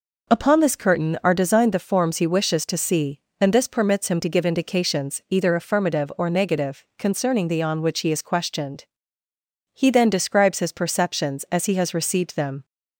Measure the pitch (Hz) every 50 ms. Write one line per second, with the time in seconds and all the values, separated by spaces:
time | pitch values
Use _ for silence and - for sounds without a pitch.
0 | _ _ _ _ _ _ 233 - - 269 302 320 320 262 - - - 196 175 156
1 | 156 160 160 - - 180 185 180 185 175 214 220 240 233 190 175 - - 202 185
2 | 175 165 165 - 175 160 175 196 202 - - 156 - - 180 165 - - 185 160
3 | 147 139 139 _ _ _ _ _ 196 196 185 247 254 - - 240 214 202 202 196
4 | - - 180 170 - 170 160 180 165 180 170 175 160 - - 180 180 - - 147
5 | 139 139 - - _ _ 190 190 185 180 170 170 - - 208 208 196 170 156 151
6 | 143 147 - - 175 175 170 185 202 170 165 151 143 135 139 - _ _ _ -
7 | - 202 196 - - 254 262 220 175 165 170 160 160 156 156 156 156 165 156 -
8 | - 160 156 - - - - 175 170 - - - 147 139 139 139 - _ _ _
9 | _ _ _ _ _ _ _ _ _ _ _ _ _ _ _ _ 262 262 233 247
10 | 233 220 196 180 - - - 208 202 196 185 - 185 165 - - 180 165 - -
11 | 175 175 - - 165 143 139 139 - _ - 175 - - 196 185 180 170 - 165
12 | 156 - - 180 175 - - - 147 139 135 143 - _ _ _ _ _ _